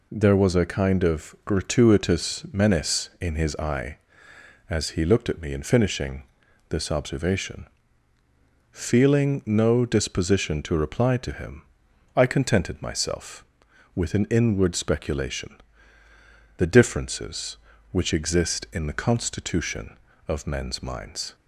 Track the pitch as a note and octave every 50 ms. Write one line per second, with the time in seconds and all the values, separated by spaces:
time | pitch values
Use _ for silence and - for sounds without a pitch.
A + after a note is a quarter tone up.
0 | _ _ - G#2+ G#2 G2+ G2+ F#2+ G2+ F#2+ E2+ F2+ F2 - - G#2+ F#2+ F#2+ F#2+ F#2
1 | F2+ E2+ D#2+ D#2 - - - _ _ - G#2 F#2+ - - - - A#2+ A2+ G#2 F#2+
2 | - - F2+ D#2 - - - - - - - F#2+ G#2 G#2+ F#2+ D#2 C#2+ - - -
3 | - - _ _ F#2 F2 D2+ D#2 D#2+ D2+ C#2+ - D#2 D#2 C#2+ C2+ A#1 C2+ D2+ _
4 | _ _ _ - - - - - - - - _ _ - - D#2+ D#2 - - F2
5 | D#2+ E2 A2 A#2+ - - - - D#2+ D2 C#2 C#2 C#2 - - B2 G#2+ F2+ - -
6 | D2+ C2+ C2 C2+ - _ _ _ _ _ _ _ _ _ - D#2 - - D#2+ D2
7 | - - - C2+ E2 F2 F#2+ F#2 - - - - - _ _ _ _ _ _ _
8 | _ _ _ _ _ _ _ _ _ _ _ _ _ _ _ - - - - A#2+
9 | C3+ C#3 C#3+ C#3+ C#3 C#3+ C#3+ C3+ - A2 G#2+ G#2+ A2 A2+ A#2 B2 B2 A#2+ - G#2
10 | - - - - F2+ F2 G2 F#2+ - - D#2 D2+ D2 - F2 D#2 D2+ D2 - -
11 | A#2+ B2+ B2+ B2 - - C#2+ - - A1+ C#2 D2 _ _ _ _ _ _ _ _
12 | _ _ _ - B2+ C3 - C#3+ B2+ - B2+ G2 E2 - - - - A#1 - -
13 | - - - - - - - - _ _ _ _ _ _ _ _ _ _ _ F#2+
14 | F2+ - - G2 G#2+ - A#2 A#2 A#2+ A#2 G#2 F#2+ F#2+ F2+ E2+ - - - - D2+
15 | - - D2+ C#2 C2+ B1 - - - - - _ - _ _ _ _ _ _ -
16 | _ _ - - - - - - _ _ _ - F#2 E2 - B2 A#2 - - -
17 | C2 - - - A1+ G1+ - - - - - _ _ - - _ _ _ - F2+
18 | E2 - - D#2+ D2+ D#2 F2 F2 E2+ - - - - - - F#2+ D#2 D2 D2 -
19 | - A#2+ A#2+ A2+ - - - - - - - E2+ - - - - G#1+ - - _
20 | _ _ _ _ _ - E2 D2+ - D#2 C#2+ C#2 B1+ B1+ - - - B1+ B1+ A1
21 | G1+ - - - - - - _ _